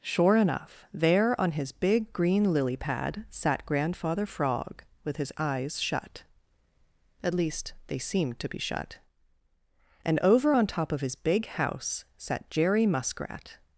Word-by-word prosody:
Sure 185 +4 +4
enough, 215 -6 +1
there 200 +9 +4
on 185 -2 +2
his 145 -4 -4
big 215 +7 +1
green 190 +1 +3
lily 135 -5 +1
pad 140 - -4
sat 150 -4 -1
Grandfather 165 +5 -1
Frog 140 -10 -3 0.2
with 150 -2 -5
his 145 -3 -4
eyes 140 -1 -2
shut. - - -3 1.0
At 175 -1 0
least, 165 -3 -2
they 135 - -5
seemed 130 -4 -2
to - - -5
be - - -8
shut. - - -5 1.1
And 160 -2 +2
over 250 +10 +6
on 240 -6 +5
top 165 -4 -3
of 150 - -2
his 135 -1 -3
big 195 +10 +1
house - - -3
sat - - -6
Jerry 195 +8 +3
Muskrat. 130 - -3
165 Hz, 150 wpm, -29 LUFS, 145-200 Hz, 1.1 s, over